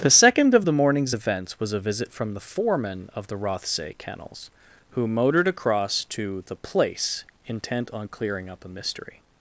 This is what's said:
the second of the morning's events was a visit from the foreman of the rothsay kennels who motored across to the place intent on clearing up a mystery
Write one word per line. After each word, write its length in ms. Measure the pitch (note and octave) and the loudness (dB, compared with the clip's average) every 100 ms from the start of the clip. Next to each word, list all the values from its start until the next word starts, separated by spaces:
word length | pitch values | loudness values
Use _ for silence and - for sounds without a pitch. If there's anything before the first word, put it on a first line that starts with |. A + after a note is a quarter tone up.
the 80 | C#3+ | 8
second 460 | - A#3+ C4+ C#4+ | 8 8 8 6
of 100 | A#3+ | 6
the 80 | F3 | 4
morning's 420 | D3 C#3+ C#3+ C3 | 4 4 4 0
events 480 | A#2+ A2+ F#2+ F2+ - | -2 -2 -4 -6 -6
was 140 | G#2+ | -4
a 80 | G#2 | -2
visit 320 | G2+ G#2 A#2+ | -2 -2 -6
from 220 | - A2 | -6 -6
the 60 | G2+ | -6
foreman 680 | - - A3+ E3+ G#2 F#2+ F#2 | -8 -2 0 0 -2 -8 -10
of 140 | - G2+ | -12 -8
the 60 | |
rothsay 640 | G2+ G2+ F#2+ - - D#2 - | -6 -4 -4 -4 -6 -6 -12
kennels 540 | - - - - - _ _ - _ | -14 -12 -14 -16 -20 _ _ -20 _
who 160 | - A2+ | -4 0
motored 420 | A2+ B2+ D#3+ F3+ | 2 4 4 2
across 560 | F3+ A#2+ G#2 G2+ - - | 0 0 0 0 -4 -4
to 320 | - G#2 F#2+ - | -6 -6 -6 -10
the 60 | |
place 720 | F#2+ - F#3+ B2 - - - - _ - | -12 -4 0 0 -2 -6 -6 -12 _ -10
intent 420 | A2+ - B2 A#2+ | -8 -4 -4 -4
on 140 | A2 G#2 | -10 -12
clearing 380 | - A2 G2 F#2 | -6 -4 -4 -8
up 160 | F#2 | -14
a 60 | F#2 | -16
mystery 540 | F#2 - - - - _ _ | -10 -10 -10 -14 -20 _ _